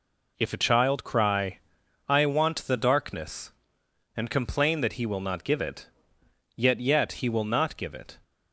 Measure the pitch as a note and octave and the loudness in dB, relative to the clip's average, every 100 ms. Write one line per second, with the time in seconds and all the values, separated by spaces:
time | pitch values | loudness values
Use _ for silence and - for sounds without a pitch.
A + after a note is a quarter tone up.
0 | _ _ _ _ A2+ G#2+ - A#2+ C3 C#3 | _ _ _ _ -2 0 4 4 4 0
1 | - A#2+ G#2 G2+ G2 - _ _ _ _ | -2 2 2 2 -2 -8 _ _ _ _
2 | - C#3+ D3 C#3+ D#3+ D#3 - B2 B2 C#3+ | 0 2 4 2 0 0 -2 2 4 2
3 | - F2+ D#2 - - _ _ _ _ _ | 0 -8 -8 -10 -16 _ _ _ _ _
4 | _ - A2+ C#3 A#2+ - D3 D#3+ A#2+ - | _ -6 -2 -2 -2 0 0 2 -2 -2
5 | A2+ G2 F#2+ F2+ - C#3+ D2+ C#2+ - _ | -2 -2 -2 -4 -2 -2 -2 -6 -18 _
6 | _ _ _ _ _ - B2 A#2 B2 D3+ | _ _ _ _ _ 0 0 2 2 2
7 | A2+ - B2 A2+ G#2+ A#2+ D#3 - E2+ C#2+ | 0 -2 -2 0 0 0 0 -4 -10 -10
8 | - - _ _ _ | -16 -20 _ _ _